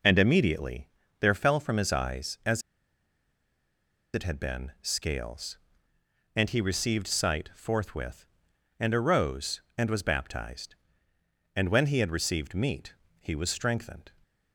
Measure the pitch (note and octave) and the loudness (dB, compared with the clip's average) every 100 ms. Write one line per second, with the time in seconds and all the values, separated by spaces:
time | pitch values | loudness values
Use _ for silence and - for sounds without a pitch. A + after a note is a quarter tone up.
0 | G#2 F#2+ G2+ F3+ A2 D#2 C2+ B1 - _ | 6 6 6 6 4 0 -4 -8 -14 _
1 | _ _ G#2 G2+ C#3+ D3 - G#2+ F#2+ C#2 | _ _ 4 4 2 2 0 0 0 0
2 | B1+ C2 C2+ - G#2+ A2+ - _ _ _ | -2 -6 -10 -6 -2 -2 -4 _ _ _
3 | _ _ _ _ _ _ _ _ _ _ | _ _ _ _ _ _ _ _ _ _
4 | _ - - C#2 C#2 B1+ C2 - - - | _ -4 -2 -4 -4 -6 -10 -10 -6 -4
5 | E2 C2+ A#1 A#1 - - _ _ _ _ | -2 -4 -6 -10 -14 -14 _ _ _ _
6 | _ _ _ - G#2+ B2 F#2+ F#2 A#2+ A2 | _ _ _ 0 2 2 0 0 0 -2
7 | F#2 - F#2 D#2 - - - A2 F#2+ - | -2 0 0 -2 -6 -12 -2 -2 -2 -6
8 | B1 - _ _ _ _ _ _ A2+ A#2 | -8 -10 _ _ _ _ _ _ 0 2
9 | B2+ E3+ D#2 C2 - - _ - A2+ G#2+ | 2 2 2 -4 -8 -10 _ -4 -2 0
10 | F#2 C#2+ - - A1+ B1 - - _ _ | -2 -4 -4 -8 -8 -12 -18 -20 _ _
11 | _ _ _ _ _ - F#2 A2+ D3 C#3 | _ _ _ _ _ -2 2 4 4 2
12 | G2 D#2+ - E2+ C#2 F2+ C3+ F#2 - - | 2 0 0 -2 -2 -2 -2 -2 -10 -20
13 | _ _ - D2+ F2+ - B2 A#2 - D#2 | _ _ -6 -4 -4 -2 -2 -2 -6 -18
14 | - _ _ _ _ | -20 _ _ _ _